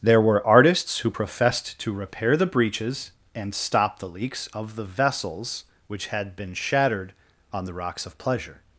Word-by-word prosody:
There 115 0 +7
were 110 -2 +3
artists 145 +11 +7
who 115 - 0
professed 120 +3 -1
to 110 - -4
repair 110 +7 0
the 190 - +3
breaches 120 - -1 0.2
and 100 -3 -7
stop 105 +1 +1
the 95 - -8
leaks 110 +9 -7
of 110 +1 -9
the 110 - -6
vessels 120 +1 -2 0.2
which 105 -2 -7
had 100 -3 -6
been 95 -3 -10
shattered 110 -4 0 0.4
on 95 -2 -6
the 90 - -10
rocks 90 0 -7
of - - -16
Pleasure. - - -4
110 Hz, 170 wpm, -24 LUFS, 100-120 Hz, 0.4 s, There